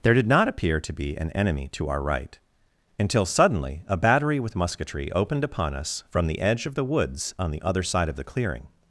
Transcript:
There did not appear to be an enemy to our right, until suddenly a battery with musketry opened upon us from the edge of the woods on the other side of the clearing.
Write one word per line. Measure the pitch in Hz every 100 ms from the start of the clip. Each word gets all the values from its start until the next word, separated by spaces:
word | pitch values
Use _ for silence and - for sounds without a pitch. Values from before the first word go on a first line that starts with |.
There | -
did | 120 110
not | 147 220
appear | - 87 78
to | -
be | 78 73 76
an | 80
enemy | 95 101 73 67
to | - 73
our | 71
right, | 71 67 65 - _ _ _ _ _ -
until | 104 117
suddenly | 95 - 185 101 67 71 -
a | 92
battery | 113 135 151 147
with | 113
musketry | - 87 - - 76 69
opened | 90 101 147
upon | - - 78
us | 69 78 - -
from | 92 82
the | -
edge | 98 120
of | 151
the | 139
woods | 131 151 73 67 - -
on | 87
the | 73
other | 92 92
side | 87 92 80
of |
the | 71
clearing. | 67 - 113 62 73 _ _